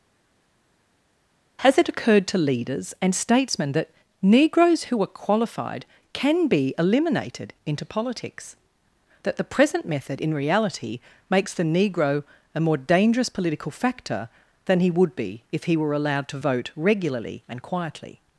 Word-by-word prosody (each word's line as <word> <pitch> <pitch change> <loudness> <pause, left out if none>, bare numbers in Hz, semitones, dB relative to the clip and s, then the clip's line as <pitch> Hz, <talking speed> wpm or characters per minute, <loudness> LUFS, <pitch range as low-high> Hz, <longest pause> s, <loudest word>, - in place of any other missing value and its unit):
Has 265 +6 +5
it 340 -2 +5
occurred 210 -10 +4
to 195 - 0
leaders 135 +1 -2
and 185 0 +2
statesmen 235 - +1
that 160 0 -1 0.3
Negroes 315 - +6
who 240 -5 -1
are 180 - -5
qualified 215 +2 -2 0.3
can 310 +4 +2
be 135 - +1
eliminated 240 - 0
into 150 +1 -4
politics; 220 +8 -7 0.7
that - - -2
the - - -3
present 305 +6 +2
method 140 -2 -6
in 155 0 -1
reality 145 - -1 0.3
makes 195 +1 +1
the 180 - -2
Negro 160 -4 +1 0.3
a 155 - -2
more 160 -1 +2
dangerous 215 - +3
political 160 -7 -4
factor 250 - -4 0.4
than 190 -2 +4
he 180 +1 +3
would 175 -4 +2
be 110 -1 -8
if 160 -1 -5
he 165 -1 +1
were 155 -1 -1
allowed 145 -1 -1
to 140 - -9
vote 130 -4 -2
regularly 160 - -1
and 120 +2 -11
quietly? 175 -4 -8
175 Hz, 145 wpm, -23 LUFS, 145-220 Hz, 0.7 s, Negroes